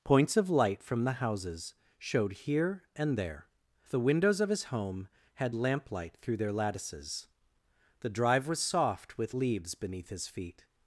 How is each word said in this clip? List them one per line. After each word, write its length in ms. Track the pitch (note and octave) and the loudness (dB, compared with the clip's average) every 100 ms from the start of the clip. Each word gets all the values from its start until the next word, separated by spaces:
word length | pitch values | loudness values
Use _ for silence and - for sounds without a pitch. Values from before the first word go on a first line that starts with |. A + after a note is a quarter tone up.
Points 320 | - C#3 D3+ | 8 6 6
of 140 | A3 F#3 | 2 4
light 320 | D3+ G#2+ G2 | 4 4 0
from 220 | - A#2 | -2 0
the 100 | B2 | 0
houses 640 | B2 A#2+ G#2 F2+ E2 - _ _ _ | 0 -2 -2 -6 -8 -12 _ _ _
showed 340 | - B2+ G2+ | -2 0 0
here 540 | G2 - D3 F3 F#3+ _ | -2 -2 0 0 -4 _
and 220 | - D3+ A#2 | -4 -2 0
there. 300 | F2 D2+ - _ _ _ - | -2 -8 -16 _ _ _ -4
The 80 | C3 | 2
windows 420 | B2 D#3+ G3 G3 | 4 4 4 2
of 80 | G3+ | 0
his 160 | G#3 | -2
home 440 | - A#2 G2 F#2+ F#2+ _ _ | -2 -4 -2 -6 -10 _ _
had 200 | - B2+ | -6 -4
lamplight 640 | A2+ B2+ C#3 - G2 E2+ _ | 0 0 0 -2 -8 -8 _
through 160 | - A2 | -4 -2
their 160 | G#2 | 0
lattices. 760 | G#2 G#2+ G#2 - D2+ D2 - - _ _ _ _ _ _ _ | 0 -2 -2 -10 -12 -10 -12 -12 _ _ _ _ _ _ _
The 100 | A#2+ | -6
drive 380 | G2+ A#2+ C3 C3+ | 2 4 4 2
was 120 | E3 | -4
soft 580 | - F3+ C3+ F#2+ - - | 0 2 0 -2 -10 -6
with 180 | A2+ | -4
leaves 400 | B2+ C3 G#2 E2+ | 0 0 -2 -4
beneath 360 | - F#2+ F#2 F2 | -8 -8 -8 -10
his 180 | F#2 - | -10 -10
feet. 400 | - F2 - _ _ | -8 -10 -12 _ _